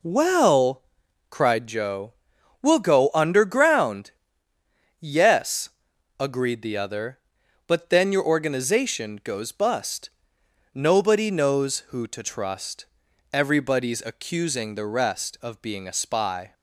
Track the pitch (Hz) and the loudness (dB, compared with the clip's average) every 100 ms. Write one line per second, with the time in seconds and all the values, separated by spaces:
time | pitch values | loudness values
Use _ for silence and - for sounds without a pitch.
0 | 165 214 330 370 233 139 127 135 _ _ | 0 0 2 4 6 6 2 -2 _ _
1 | _ _ _ - 131 113 117 110 101 98 | _ _ _ 0 2 2 -2 -6 -4 -6
2 | 107 _ _ _ _ _ 277 320 180 139 | -10 _ _ _ _ _ 2 2 4 4
3 | 139 156 156 190 208 262 311 294 135 101 | 4 2 4 4 2 4 4 4 0 -4
4 | - _ _ _ _ _ _ _ _ _ | -14 _ _ _ _ _ _ _ _ _
5 | 156 147 208 151 - - - _ _ _ | -4 4 4 4 -2 -8 -10 _ _ _
6 | _ - 135 127 123 117 113 104 101 104 | _ -8 -6 -2 -4 -4 -6 -6 -6 -6
7 | 113 139 _ _ _ _ _ 170 _ 175 | -8 -12 _ _ _ _ _ -2 _ 4
8 | 190 190 156 160 156 131 127 220 269 - | 4 0 0 0 0 -4 0 0 0 -6
9 | 107 104 - 101 117 - 208 170 - - | -8 -10 -8 -8 -8 -2 -2 -2 -6 -12
10 | - _ _ _ _ _ _ 135 147 190 | -14 _ _ _ _ _ _ -2 2 4
11 | 202 214 220 175 143 139 139 - _ 127 | 4 2 2 0 2 2 -2 -6 _ -8
12 | 113 - 104 - 98 95 - - - _ | -8 -10 -12 -8 -6 -6 -10 -14 -20 _
13 | _ _ _ 139 139 147 127 127 123 117 | _ _ _ -2 0 0 2 -2 -2 -6
14 | 113 - - 170 170 127 107 104 104 117 | -8 -14 -8 -4 -4 -4 -6 -8 -6 -2
15 | 120 92 - - 120 107 113 98 92 - | -2 -2 -10 -10 -14 -10 -10 -10 -8 -8
16 | - 117 104 90 95 _ | -4 -4 -4 -6 -12 _